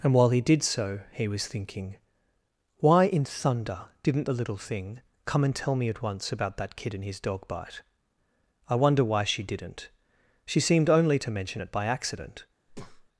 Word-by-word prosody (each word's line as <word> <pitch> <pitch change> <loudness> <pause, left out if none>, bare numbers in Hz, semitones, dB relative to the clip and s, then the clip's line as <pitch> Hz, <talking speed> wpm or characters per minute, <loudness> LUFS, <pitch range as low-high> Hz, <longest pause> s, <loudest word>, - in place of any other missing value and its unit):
And 140 -3 +4
while 125 -1 +8
he 125 +1 +3
did 155 +3 +4
so 100 -10 -1
he 115 - -3
was 100 -1 -3
thinking: 100 -2 -9 0.8
"Why 170 +5 +7
in 180 -7 +1
thunder 120 -4 -3
didn't 150 -1 +1
the 135 - -1
little 120 -4 -4
thing 105 +3 -8 0.2
come 150 -2 +1
and 135 -2 +1
tell 135 +1 -1
me 125 -3 -1
at 110 - -6
once 100 -3 -5
about 100 -1 -4
that 100 -1 -7
kid 120 -4 -7
and 95 - -9
his 100 -1 -8
dog 95 -1 -6
bite? - - -10 0.8
I - - -2
wonder 140 +2 +5
why 105 -2 0
she 110 - 0
didn't! 95 -3 -10 0.6
She - - +2
seemed 160 +1 +4
only 160 -3 +6
to 125 - -6
mention 95 -3 -6
it 95 - -10
by 105 0 -2
accident. 125 +3 -5
120 Hz, 185 wpm, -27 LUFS, 100-140 Hz, 0.8 s, while